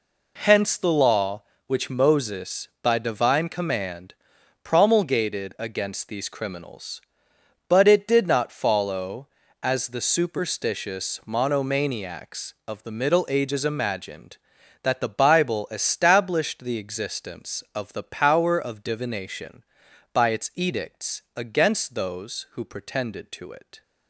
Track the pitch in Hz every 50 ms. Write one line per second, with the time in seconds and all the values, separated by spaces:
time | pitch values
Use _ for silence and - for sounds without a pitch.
0 | _ _ _ _ _ _ _ - - 208 208 208 208 - - - - 175 160 147
1 | 135 123 113 104 98 98 101 104 _ _ _ _ _ _ 135 127 - - 131 123
2 | 131 147 156 147 123 107 101 92 87 - - - - _ _ _ - 120 117 117
3 | 110 117 110 107 120 123 135 151 170 165 - 175 175 160 131 107 98 92 87 87
4 | 90 92 - _ _ _ _ _ _ _ _ _ _ - - 165 196 214 226 214
5 | 185 127 131 117 110 104 95 98 98 95 - - 113 113 104 110 101 98 95 -
6 | - _ 107 101 95 - - - 110 101 92 87 85 - - - - - - -
7 | _ _ _ _ _ _ _ _ _ _ _ _ _ _ 175 190 196 202 208 202
8 | 202 - 233 233 196 170 147 127 117 - - - - 120 107 104 101 101 95 95
9 | 92 95 101 123 139 _ _ _ _ _ _ _ - 127 131 127 - - 123 120
10 | - - - 170 175 170 - 180 180 - - - - 117 101 - - 104 95 95
11 | - - - - _ 110 110 113 127 143 147 139 135 135 139 139 147 143 127 110
12 | 98 90 87 - - _ - - - - _ _ _ - 110 104 _ 117 110 110
13 | 127 147 165 180 175 - 139 139 139 131 139 135 135 151 151 143 117 104 95 92
14 | - - 76 78 57 - - _ _ _ _ _ _ _ _ _ - 131 131 -
15 | 131 113 - - 135 143 160 165 151 123 113 107 104 - 110 104 - - - _
16 | 175 170 185 202 190 180 175 165 156 - - _ 127 123 120 110 101 104 - 113
17 | 104 95 - - - 95 85 85 - - - - - _ _ 107 101 - - 107
18 | 98 _ - - 147 143 156 170 170 170 170 170 - 123 113 104 _ 117 113 110
19 | 123 123 113 101 92 95 - - 101 - - - _ _ _ _ _ _ _ _
20 | _ _ _ 127 120 117 113 110 - - _ 180 180 180 135 104 82 - _ _
21 | - - - - _ _ _ 120 120 117 107 147 160 208 220 - - - 120 113
22 | 98 92 90 90 98 120 - - - _ _ - 113 _ - 101 _ - - 135
23 | 123 113 98 92 82 _ - - 90 76 53 - - _ - - _ _ _ _
24 | _